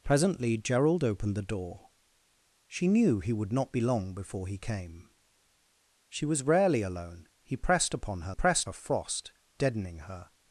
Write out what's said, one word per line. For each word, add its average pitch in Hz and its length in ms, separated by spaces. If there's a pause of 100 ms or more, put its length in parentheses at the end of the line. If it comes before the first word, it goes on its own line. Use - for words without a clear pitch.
Presently 143 540
Gerald 143 460
opened 104 320
the 104 60
door. 92 480 (760)
She - 200
knew 196 320
he 98 140
would 104 180
not 131 200
be 127 100
long 113 320
before 95 340
he 98 100
came. 90 540 (960)
She - 180
was 147 180
rarely 160 380
alone, 87 460 (160)
he - 140
pressed - 360
upon 92 280
her 90 120
pressed - 360
a 95 60
frost, - 600 (260)
deadening 104 420
her. 90 320 (180)